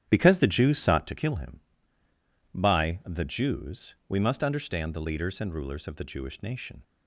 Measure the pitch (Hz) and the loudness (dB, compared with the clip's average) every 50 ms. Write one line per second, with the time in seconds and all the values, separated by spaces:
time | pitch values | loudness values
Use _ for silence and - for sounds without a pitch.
0 | _ _ 113 101 - 180 190 185 156 101 - - 127 139 147 - - - 82 78 | _ _ 2 8 8 8 8 8 4 2 4 4 4 4 4 2 4 4 4 4
1 | - - - - - 156 143 85 62 58 - - _ _ _ _ _ _ _ _ | 2 -4 -8 -4 -4 -4 -4 -4 -8 -10 -14 -20 _ _ _ _ _ _ _ _
2 | _ _ _ _ _ _ _ _ _ _ - 90 92 101 95 80 78 80 85 87 | _ _ _ _ _ _ _ _ _ _ -6 0 2 4 4 4 2 0 -2 -4
3 | - - 82 82 80 71 - - 127 143 95 65 - 69 95 - - - - _ | -8 -8 -4 -4 -4 -4 -2 -2 -2 -2 -2 -4 -6 -10 -12 -12 -14 -18 -20 _
4 | _ _ 92 98 101 113 135 - 151 139 143 147 - - - 85 80 80 78 82 | _ _ 0 2 2 2 0 0 -2 -2 -2 -4 -6 -4 -4 -4 -4 -4 -4 -4
5 | 78 80 78 78 85 92 92 - 110 95 80 80 69 67 69 - - - 73 71 | -4 -4 -2 -2 -4 -4 -4 -6 -8 -6 -6 -6 -6 -6 -8 -8 -8 -10 -10 -10
6 | 76 69 - 69 67 67 - - - 104 127 123 - - - - - _ _ _ | -10 -8 -8 -8 -8 -8 -10 -10 -10 -10 -10 -10 -10 -14 -16 -18 -20 _ _ _
7 | _ | _